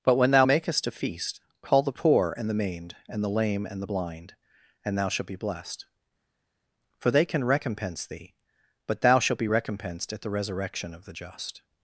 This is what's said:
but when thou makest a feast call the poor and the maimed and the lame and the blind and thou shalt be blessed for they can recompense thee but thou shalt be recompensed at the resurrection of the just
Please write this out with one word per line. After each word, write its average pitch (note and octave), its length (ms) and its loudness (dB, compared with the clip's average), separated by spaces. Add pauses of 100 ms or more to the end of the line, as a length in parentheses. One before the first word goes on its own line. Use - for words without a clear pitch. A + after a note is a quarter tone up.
but B2+ 120 6
when C3 160 4
thou C3+ 140 8
makest C#3 440 2
a A#2 40 -2
feast - 500 -6 (200)
call C#3 220 4
the C#3+ 100 -2
poor G2+ 440 2
and A2+ 120 -4
the G#2+ 60 -2
maimed F2 420 -4 (120)
and G#2+ 140 -4
the G2+ 60 -2
lame G#2 380 0
and G2 160 -8
the G2 40 -4
blind F2 500 -6 (500)
and G2+ 120 -2
thou G2 120 0
shalt - 180 -4
be F#2+ 100 -10
blessed F2+ 500 -8 (1080)
for - 140 0
they C#3+ 140 4
can C#3 200 -2
recompense G#2+ 600 -2
thee - 280 -14 (520)
but A2 140 -2
thou B2 180 8
shalt A#2+ 200 0
be A2 100 0
recompensed G2+ 680 -4
at G#2 80 -10
the - 80 -8
resurrection G2 640 -4
of E2 120 -18
the F2 80 -14
just - 500 -14 (200)